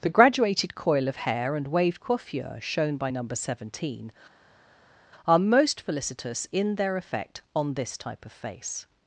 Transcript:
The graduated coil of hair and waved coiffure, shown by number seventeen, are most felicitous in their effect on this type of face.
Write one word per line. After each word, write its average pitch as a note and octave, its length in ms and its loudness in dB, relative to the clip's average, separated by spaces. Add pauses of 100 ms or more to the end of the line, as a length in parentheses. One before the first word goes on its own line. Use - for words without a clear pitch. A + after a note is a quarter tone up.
The F3+ 80 0
graduated A3+ 640 6
coil C#3 340 2
of C3+ 80 -4
hair B2 400 -2
and C#3+ 120 -4
waved F3 340 0
coiffure, - 580 -4
shown D3+ 380 -2
by C3+ 140 -2
number B2 260 -4
seventeen, A#2 760 -8 (1160)
are E3 100 8
most A#3+ 420 4
felicitous - 720 -6
in G3+ 240 0
their F#3+ 220 -2
effect - 440 -6 (140)
on D3 200 0
this B2+ 220 -6
type - 280 -12
of - 80 -16
face. - 520 -10 (220)